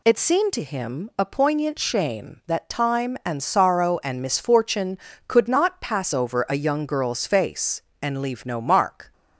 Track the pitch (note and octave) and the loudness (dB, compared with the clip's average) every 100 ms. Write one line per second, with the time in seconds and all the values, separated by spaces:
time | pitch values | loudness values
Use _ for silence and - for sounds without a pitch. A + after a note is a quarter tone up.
0 | A3+ A3 - F4+ G#4+ - D3 C#3 A#2 C3 | 4 2 2 2 2 -2 -6 -6 -4 -6
1 | G#3+ - G3 - C#4 D4+ D4+ D4+ - A3 | -6 -4 -4 2 2 2 -2 -4 -2 0
2 | D3 A2 G2 F2+ - E3 _ - A#3 A#3+ | -2 -4 -10 -18 -4 -4 _ -2 0 0
3 | B3 B3+ F3+ D3 - G#3 F#3 F3+ F3 F3 | -2 -6 -6 -4 0 4 4 4 2 0
4 | C#3 B2+ C3 - - A#3 A3+ G#3+ F#3 F#3+ | -4 -4 -4 -4 4 4 4 -4 -4 -6
5 | - - - A#3+ G#3+ B3+ F4+ - - G#3 | -14 -20 2 2 4 2 2 -2 -6 -4
6 | F#3 C3+ B2 B2 - C#3+ D3 D3 D3 C#3 | -2 -2 0 -2 -2 -2 -2 -2 -2 -2
7 | B2+ A#2+ - G3 E3+ D3 - - _ _ | -2 -4 0 2 0 -4 -6 -6 _ _
8 | D3 C3+ C3+ B2 B2 A#2 A#2+ F#3 A2 _ | -6 -4 -4 -6 -6 -6 2 2 2 _
9 | - _ _ | -20 _ _